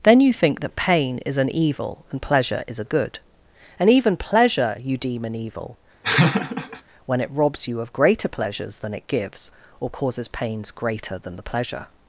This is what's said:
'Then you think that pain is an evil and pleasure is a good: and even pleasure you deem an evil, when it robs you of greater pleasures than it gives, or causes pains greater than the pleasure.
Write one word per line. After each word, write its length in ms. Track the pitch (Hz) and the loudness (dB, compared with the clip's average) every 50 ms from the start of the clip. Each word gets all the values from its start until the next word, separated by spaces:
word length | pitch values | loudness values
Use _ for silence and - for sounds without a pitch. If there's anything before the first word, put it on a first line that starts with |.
| - | 8
'Then 160 | 214 233 254 | 8 8 8
you 140 | 277 269 233 | 8 6 4
think 280 | - - 151 127 - | 4 2 2 2 0
that 140 | 147 - - | -6 -8 -6
pain 440 | - - - 180 165 139 127 123 - - | -4 0 2 2 2 2 -2 -4 -6 -6
is 120 | - 135 | -4 0
an 120 | 139 131 135 | 0 0 0
evil 560 | - 160 165 151 139 - 110 - - - - _ | 2 2 2 2 0 -2 -6 -8 -10 -12 -12 _
and 100 | - 135 | -8 -8
pleasure 420 | - - 147 135 123 - 107 - - | -2 2 2 2 2 0 -2 -4 -6
is 120 | - 113 - | -8 -8 -8
a 60 | 107 | -6
good: 340 | - - 151 113 - - - _ _ _ _ _ _ _ _ - - - | -2 0 -2 -2 -2 -6 -14 _ _ _ _ _ _ _ _ -20 -20 -4
and 100 | - 180 | 4 6
even 300 | 214 247 262 240 226 180 | 6 6 6 6 4 0
pleasure 580 | - - - 196 220 247 240 - 147 127 110 104 - | 0 -2 0 4 4 4 4 4 0 0 -2 -2 -6
you 160 | 127 135 131 | -4 -4 -2
deem 260 | 127 135 127 120 117 117 | -2 -2 -4 -4 -4 -6
an 120 | 113 113 | -6 -6
evil, 420 | 113 113 110 - - - - - _ _ _ _ _ - - - - 170 160 - - - - - - - - - - _ _ - - _ | -6 -8 -8 -10 -10 -12 -12 -14 _ _ _ _ _ -2 0 4 4 4 4 4 0 -4 -4 -8 -10 -10 -10 -14 -18 _ _ -20 -16 _
when 160 | - 127 123 | -2 -2 -2
it 100 | 120 - | -2 -2
robs 380 | 139 147 147 147 143 - - - | 0 2 2 2 0 -2 -6 -4
you 140 | 120 113 | -4 -6
of 100 | 117 - | -6 -8
greater 380 | - - 139 175 220 - - 156 | 0 4 4 4 4 2 0 -4
pleasures 480 | - - 110 101 104 - 101 101 101 - | -2 -2 -4 -4 -4 -6 -8 -8 -8 -8
than 160 | - 107 104 | -6 -6 -6
it 120 | - _ | -8 _
gives, 440 | - 143 120 98 95 - - - - _ - - - - - | -2 -2 -2 -2 -4 -8 -8 -10 -10 _ -16 -20 -20 -12 -10
or 120 | 135 123 | -8 -8
causes 400 | - - 139 127 117 - 120 - | -6 -4 -4 -4 -2 -4 -8 -8
pains 420 | - - 123 113 110 107 104 - | -6 -6 -4 -4 -4 -6 -6 -8
greater 480 | - - 123 117 110 107 - - 95 90 | -8 -4 -4 -4 -4 -4 -6 -8 -8 -10
than 160 | - 92 87 | -10 -12 -12
the 80 | 90 - | -12 -10
pleasure. 440 | - - 117 123 - - - - - _ _ _ | -6 -4 -4 -4 -4 -8 -10 -12 -16 _ _ _